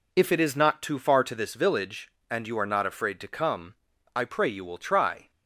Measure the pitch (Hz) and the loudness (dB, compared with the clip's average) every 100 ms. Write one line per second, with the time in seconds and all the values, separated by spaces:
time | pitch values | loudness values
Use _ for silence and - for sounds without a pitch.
0 | _ - 185 170 160 135 151 - - 143 | _ 2 2 2 2 4 2 2 -6 -2
1 | - 135 127 113 104 113 185 131 95 104 | 4 4 4 -4 -6 0 0 0 -4 -10
2 | - _ _ 117 110 113 101 104 95 - | -16 _ _ -6 -4 -2 0 0 0 -2
3 | 107 95 101 - 156 101 85 _ _ _ | -4 -4 -12 -4 -2 -2 -10 _ _ _
4 | _ 123 123 - 180 98 90 87 - 190 | _ -4 -4 0 0 0 -8 -10 0 2
5 | 107 95 _ _ | 2 -2 _ _